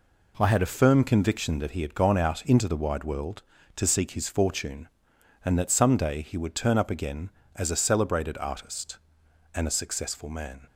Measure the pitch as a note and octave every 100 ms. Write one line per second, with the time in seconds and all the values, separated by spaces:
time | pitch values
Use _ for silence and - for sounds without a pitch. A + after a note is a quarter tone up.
0 | _ _ _ - G#2 G#2+ F2+ - C3 C3+
1 | B2+ A2 G2 - - D2+ D2 F2+ D2 -
2 | F#2+ G2 E2 D#2 - B2 G2 D#2+ D2+ C#2+
3 | D2+ C#2+ D2+ A2 _ _ _ - G2 -
4 | F2+ F2 - - F#2+ - D2 C#2 D#2+ _
5 | _ _ _ _ F#2 F2 F2+ - B2 B2
6 | D#2+ D2 D2+ F#2 E2 - A#2 A2 G2+ E2+
7 | C#2+ D2 F2+ _ _ - E2+ E2 - A2
8 | G2 E2+ D#2 D2 C#2+ C2+ - - - -
9 | _ _ _ _ _ - D#2+ - - -
10 | D#2 - D2+ D#2+ D2 C2 C2+